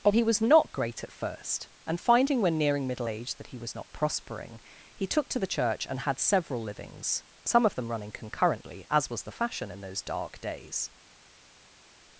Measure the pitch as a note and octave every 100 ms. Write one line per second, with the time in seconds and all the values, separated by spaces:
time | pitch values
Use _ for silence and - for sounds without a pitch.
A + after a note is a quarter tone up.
0 | G#3+ G#3 A3+ A3 A3+ D4+ - - A#2+ -
1 | - - G#2+ F2+ - - - - - F3
2 | - A#3+ C4+ C4 F#3+ D#3+ D3 C#3+ C3 B2
3 | A#2 G#2+ B2 - - B2 A#2 A2+ - -
4 | D3+ - - G#2+ F#2 A2 - - - -
5 | F#3+ - - A#3 F#3+ - A#2+ G#2+ - C3
6 | C#3+ C3+ - G3 - B2 A2 G#2 F#2 G2
7 | - - - - - A#3+ A#3 - A#2 A#2
8 | G#2 - G#2+ - F3 G#2+ D2+ F2 - D3
9 | - A#2+ - - A#3 - G#2+ G2 F#2+ G2
10 | - E2+ F2 - G#2+ D#2 C#2+ - - -
11 | - - - - - - - - - -
12 | -